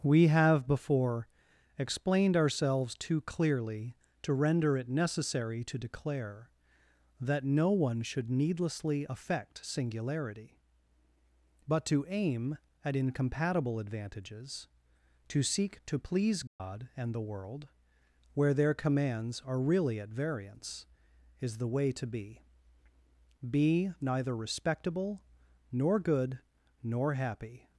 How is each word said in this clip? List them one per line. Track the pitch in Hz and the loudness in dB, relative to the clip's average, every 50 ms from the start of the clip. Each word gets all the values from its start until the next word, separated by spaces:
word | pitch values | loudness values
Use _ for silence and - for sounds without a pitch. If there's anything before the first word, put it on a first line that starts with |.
| - | 4
We | 139 147 160 170 | 6 8 8 8
have | 160 151 160 160 160 160 143 123 | 8 8 6 8 8 6 4 4
before | 127 143 135 - - 143 131 127 123 117 117 113 _ _ _ _ _ _ _ _ _ _ | 0 0 0 2 2 2 2 2 0 -2 -4 -6 _ _ _ _ _ _ _ _ _ _
explained | - 135 - - - _ 185 190 190 196 190 180 | -8 -6 -6 -6 -4 _ 2 4 6 6 6 6
ourselves | 170 156 143 - - 156 139 135 131 131 117 - | 6 4 4 2 2 2 2 2 2 0 -2 -6
too | - - - 165 156 | -12 -2 0 0 0
clearly | - - - - 165 156 143 123 113 110 110 107 110 123 - _ _ _ _ _ - | 0 -4 -2 0 2 2 2 2 0 -4 -6 -6 -8 -10 -12 _ _ _ _ _ -2
to | - 143 | 0 2
render | 131 147 151 160 170 156 151 139 | 2 4 4 4 4 4 4 2
it | 131 123 117 | 2 0 0
necessary | 127 151 175 160 - 170 143 - - 131 117 113 113 117 123 | 0 0 0 0 0 -2 -4 -2 -2 -2 -2 -2 -4 -4 -6
to | - - | -6 -6
declare, | 123 123 117 - - - 151 143 135 117 104 101 107 120 _ _ _ _ _ _ _ _ _ _ _ _ _ _ _ | -6 -6 -8 -10 -6 -6 -4 -4 -4 -4 -6 -10 -12 -18 _ _ _ _ _ _ _ _ _ _ _ _ _ _ _
that | 123 123 143 147 131 | -2 0 0 0 2
no | 139 139 151 160 185 | 2 4 4 4 4
one | 208 196 156 127 117 113 | 4 4 2 2 2 -2
should | 117 - - 139 120 117 | -4 -2 -4 -4 -2 0
needlessly | 127 131 143 165 185 165 175 160 - - - 156 147 143 143 - | 2 2 2 2 0 0 -2 -2 -4 -4 -2 -2 -2 -2 -2 -6
affect | 127 - - - 180 135 104 _ _ - - | -8 -10 -4 -4 -4 -4 -4 _ _ -16 -14
singularity: | - - 147 131 117 110 113 113 127 147 160 147 113 104 107 110 - _ _ _ _ _ _ _ _ _ _ _ _ _ _ _ _ _ _ _ _ _ _ _ | -8 -4 -4 -2 -2 -4 -4 -4 -4 -4 -4 -4 -6 -8 -12 -16 -20 _ _ _ _ _ _ _ _ _ _ _ _ _ _ _ _ _ _ _ _ _ _ _
but | 139 156 160 - | 0 0 0 2
to | - 156 143 139 165 | 2 0 0 0 0
aim | 190 208 208 170 123 113 117 135 156 - _ _ _ _ - | -2 0 0 0 0 0 -2 -4 -6 -6 _ _ _ _ -4
at | 147 135 | -2 0
incompatible | 135 131 131 127 - 135 123 - 127 160 175 185 175 135 123 117 113 | 2 0 0 0 0 -2 -2 0 -2 -2 0 0 0 0 -2 -2 -4
advantages, | 104 101 113 107 104 98 - 107 92 - 107 107 123 139 - - - _ _ _ _ _ _ _ _ _ _ _ _ _ | -4 -6 -6 -6 -8 -8 -10 -12 -12 -12 -14 -14 -12 -12 -14 -14 -16 _ _ _ _ _ _ _ _ _ _ _ _ _
to | - 147 | 0 0
seek | 131 - - - 196 196 - - _ | 0 2 0 0 -2 -2 -4 -12 _
to | - 156 | -6 -6
please | 135 - - 175 190 202 226 214 165 135 | -6 -4 0 0 2 2 2 0 -2 -6
God | - _ - 95 92 98 107 123 - _ | -12 _ -12 -12 -10 -10 -12 -12 -12 _
and | 135 123 117 113 | -6 -6 -4 -4
the | 117 | -4
world, | 110 107 107 98 95 98 120 147 147 - _ _ _ _ _ _ _ _ _ _ _ _ - | -6 -6 -6 -8 -8 -10 -12 -14 -14 -18 _ _ _ _ _ _ _ _ _ _ _ _ 0
where | 143 143 143 139 | 2 2 4 4
their | 135 147 151 147 | 4 2 2 2
commands | - - 156 143 143 143 135 120 110 113 117 120 - - | 0 0 2 2 2 2 0 -2 -4 -6 -6 -8 -8 -8
are | 131 131 131 | -4 -2 0
really | 131 143 170 190 170 131 113 107 | 2 2 2 2 2 0 -2 -4
at | 101 104 | -6 -8
variance, | 110 120 143 160 151 110 98 98 104 107 - - - - - _ - _ _ _ _ _ _ - _ _ | -6 -6 -4 -4 -4 -6 -8 -12 -16 -14 -14 -14 -14 -14 -16 _ -20 _ _ _ _ _ _ -20 _ _
is | 131 123 110 | -8 -8 -4
the | 110 123 117 | -4 -4 -2
way | 120 139 143 135 127 | 0 0 0 0 0
to | - 131 | -2 -6
be | 117 110 117 98 104 113 - _ _ _ _ _ _ _ _ _ _ _ _ _ _ _ _ _ _ _ _ 131 120 | -6 -6 -8 -8 -10 -16 -20 _ _ _ _ _ _ _ _ _ _ _ _ _ _ _ _ _ _ _ _ -8 -2
be | 117 143 151 156 165 170 185 196 170 _ | 2 4 4 4 4 2 2 -2 -4 _
neither | 139 131 127 131 127 131 123 | -2 0 0 0 -2 -2 -4
respectable, | 113 110 107 - - _ 170 156 - - 185 160 185 190 202 208 190 - _ - _ _ _ _ _ _ _ | -4 -4 -6 -8 -4 _ -2 -4 -2 -4 -4 -4 -4 -4 -4 -6 -10 -14 _ -20 _ _ _ _ _ _ _
nor | 123 123 135 165 208 214 | -2 0 2 2 2 2
good, | 170 170 151 135 127 131 131 123 _ _ _ _ _ _ _ _ - | 2 2 2 2 2 -2 -6 -10 _ _ _ _ _ _ _ _ -6
nor | 117 117 120 135 151 143 | -4 -2 0 0 0 -2
happy. | 131 131 123 104 - 117 110 120 120 _ _ _ | -2 -4 -4 -6 -8 -12 -14 -14 -20 _ _ _